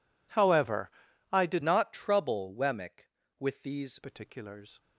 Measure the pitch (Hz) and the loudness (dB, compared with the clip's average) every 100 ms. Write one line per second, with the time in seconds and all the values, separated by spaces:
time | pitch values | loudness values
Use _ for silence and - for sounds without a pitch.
0 | _ _ _ - 196 160 113 104 101 _ | _ _ _ 4 6 6 4 -2 -4 _
1 | _ _ _ 190 175 175 151 190 - - | _ _ _ 0 2 0 2 2 0 -6
2 | - 202 139 107 95 104 139 113 90 _ | 0 0 2 -4 -4 -2 -2 -2 -8 _
3 | _ _ _ _ 135 - 139 143 135 - | _ _ _ _ -6 -4 -8 -8 -8 -10
4 | 139 - 104 - 104 104 104 - _ | -12 -14 -14 -12 -12 -14 -18 -20 _